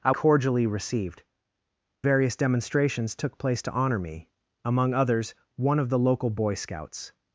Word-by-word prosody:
I 130 - +5
cordially 130 -3 +4
received. 105 -2 -4 0.8
Various 135 -3 +3
demonstrations 125 -3 0
took 145 - -5
place 125 -3 -1
to - - -5
honor 125 -3 +1
me, 80 -2 -10 0.3
among 125 +2 +1
others, 120 -4 +1 0.2
one 140 +4 +2
of 135 -4 0
the 130 -1 +2
local 125 -1 +2
Boy 105 -2 -1
Scouts. - - -9
125 Hz, 145 wpm, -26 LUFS, 115-135 Hz, 0.8 s, I